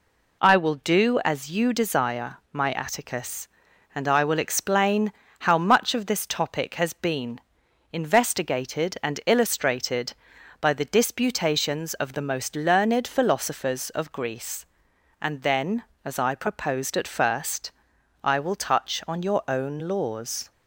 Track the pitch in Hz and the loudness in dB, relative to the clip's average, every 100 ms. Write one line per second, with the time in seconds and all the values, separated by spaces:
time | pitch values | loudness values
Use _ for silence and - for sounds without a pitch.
0 | _ _ _ _ 190 190 160 147 - 175 | _ _ _ _ 6 6 4 0 2 4
1 | 226 247 - 147 143 185 247 233 226 151 | 6 2 0 -2 -4 0 2 2 2 2
2 | 123 120 120 - _ 143 139 - 135 - | 0 -2 -8 -12 _ -2 -2 -2 -6 -10
3 | - 123 - - - _ _ _ _ 147 | -8 -8 -8 -12 -14 _ _ _ _ -4
4 | 139 143 147 156 - - - 196 196 208 | 2 2 4 0 -2 -4 0 2 4 2
5 | 214 _ _ _ - 165 175 233 - 240 | 0 _ _ _ 2 2 6 4 4 -4
6 | 202 214 - - 165 - - - 170 - | -2 -4 -2 -4 -2 -2 -6 -2 -2 0
7 | 175 151 120 120 _ _ _ _ _ 165 | -2 -2 -6 -10 _ _ _ _ _ -8
8 | 156 214 240 - 165 131 131 - 175 - | 4 4 4 -2 0 -2 -2 -2 -2 -2
9 | 147 139 - 240 226 - 139 127 - 123 | -4 -2 2 4 2 0 0 0 -2 -4
10 | 123 - _ - - - 156 143 143 214 | -4 -12 _ -20 -20 0 0 2 2 2
11 | 240 - 247 - 165 151 - 147 160 - | 2 0 -2 0 0 0 -2 -4 -6 -6
12 | 135 147 143 131 - 151 160 180 214 240 | -4 -4 -4 -4 -4 -2 2 4 4 0
13 | 240 - 240 135 - 147 135 131 - - | 0 0 2 2 -2 -4 -4 -4 -4 -6
14 | 156 - 120 113 - - - _ _ _ | -6 -6 -6 -6 -10 -12 -14 _ _ _
15 | _ _ 156 143 143 135 147 226 - _ | _ _ -6 -2 0 0 0 -4 -6 _
16 | 139 139 127 135 214 - 151 131 135 185 | -8 0 0 0 -6 -4 -4 -2 -2 -4
17 | - - 123 120 - - - _ _ _ | -4 0 2 2 -6 -8 -10 _ _ _
18 | _ _ 139 139 156 196 - 131 - - | _ _ 0 0 -2 -6 0 0 0 -8
19 | - 165 185 202 - 131 135 147 165 202 | -6 -4 -2 -2 0 -4 -2 -6 -4 -2
20 | 131 110 117 - - _ | -4 -6 -8 -10 -10 _